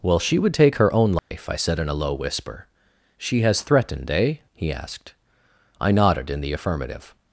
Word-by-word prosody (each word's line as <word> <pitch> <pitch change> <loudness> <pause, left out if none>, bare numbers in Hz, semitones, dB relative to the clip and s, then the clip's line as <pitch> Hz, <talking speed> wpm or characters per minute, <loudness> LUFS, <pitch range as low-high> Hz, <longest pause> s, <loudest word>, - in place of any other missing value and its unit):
"Well 85 -2 +2
she 160 - +1
would 215 - +2
take 145 -3 +6
her 105 -2 +5
own 110 -3 +4
life," 85 - -6
I - - -4
said 85 0 -1
in 80 -2 -3
a 75 - -3
low 70 -1 -3
whisper. - - -7 0.5
"She 120 - -1
has 110 -2 +2
threatened 115 - +1
eh?" 150 - +1 0.2
he 80 - -5
asked. - - -11 0.7
I 100 - +2
nodded 95 -10 +3
in 70 - -4
the 70 0 -5
affirmative. 80 -2 -6
85 Hz, 195 wpm, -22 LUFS, 75-115 Hz, 0.7 s, take